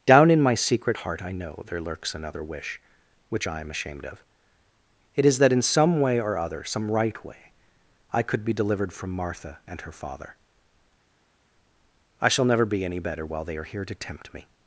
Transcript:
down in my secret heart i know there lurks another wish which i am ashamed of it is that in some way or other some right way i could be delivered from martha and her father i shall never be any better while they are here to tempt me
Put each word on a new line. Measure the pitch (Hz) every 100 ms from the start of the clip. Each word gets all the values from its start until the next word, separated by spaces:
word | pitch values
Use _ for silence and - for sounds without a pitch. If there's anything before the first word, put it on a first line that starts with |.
| -
down | 135 160
in | 160
my | 135
secret | 117 - 117 -
heart | 113 - 85
i | 90
know | 92 85 80 82
there | 87
lurks | 82 85 -
another | 80 78 76
wish | 78 73 - - _ _ _ _ _
which | 110 -
i | 80
am | 78
ashamed | 78 76 71 69
of | - _ _ _ _ _ _ _ _ _ -
it | 143
is | 127
that | 139
in | 127
some | - 156 160 165
way | 135 120
or | 107 92
other | 82 80
some | - 110 107
right | 110 113 - -
way | - - _ _ _ _ _ _
i | -
could | 113 117 107
be |
delivered | 113 104 98 98
from | - 92
martha | 92 87 85 76 - -
and | 82
her | 80
father | - 76 67 - - _ _ _ _ _ _ _ _ _ _ _ _ _ _ _ _ _ _
i | 117
shall | -
never | 127 117 110
be | 101
any | 92 90
better | 87 78
while | 80 80
they | 82 78
are |
here | 78 104
to | 98
tempt | - - 73 -
me | 69 - _